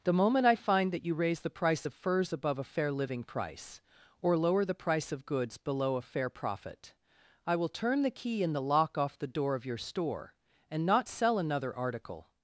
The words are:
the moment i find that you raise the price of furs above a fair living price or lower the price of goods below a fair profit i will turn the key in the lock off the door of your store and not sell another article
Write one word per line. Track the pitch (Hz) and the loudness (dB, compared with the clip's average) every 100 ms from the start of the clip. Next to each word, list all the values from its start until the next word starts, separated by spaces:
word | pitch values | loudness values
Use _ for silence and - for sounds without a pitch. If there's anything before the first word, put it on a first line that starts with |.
the | - | 2
moment | 180 202 262 247 | 4 4 6 4
i | |
find | 233 - 190 190 | 4 2 2 2
that | 180 | -2
you | 170 | -2
raise | 156 170 170 | 0 0 0
the | 160 | -6
price | - 165 160 | 0 0 2
of | 143 | -2
furs | - 180 185 185 | -4 0 0 0
above | 151 151 135 | -2 -2 -2
a | |
fair | 135 - 147 | -4 -2 -2
living | 139 135 123 | -2 -2 -4
price | 113 123 87 71 - - _ _ - _ | -6 -6 -6 -8 -18 -20 _ _ -20 _
or | 175 170 | 2 4
lower | 170 190 | 4 2
the | 190 180 | 0 -2
price | - 160 - | 0 0 -2
of | 139 - | -8 -4
goods | 139 120 - | -2 -2 -6
below | - 139 135 127 | -4 -2 0 -2
a | |
fair | - - 127 | -4 -4 -4
profit | - 117 98 - - - _ _ _ _ _ - | -4 -6 -6 -10 -14 -20 _ _ _ _ _ -2
i | 170 | 0
will | 165 | -2
turn | - 233 277 | -2 0 2
the | 277 | 0
key | - 240 226 | -2 -6 -2
in | 175 | 0
the | 147 | 0
lock | 135 147 160 - | 2 4 2 0
off | 143 - | -2 -4
the | 139 | -6
door | 151 139 131 | -2 0 -2
of | 127 | -4
your | 117 | -6
store | - - 160 92 - _ _ _ _ | -6 -4 -4 -4 -10 _ _ _ _
and | 156 165 | -2 2
not | 220 247 | 2 0
sell | - 233 220 | 0 2 2
another | 160 143 135 | 0 -2 -4
article | - 127 117 - 82 - _ | -2 -4 -4 -10 -14 -14 _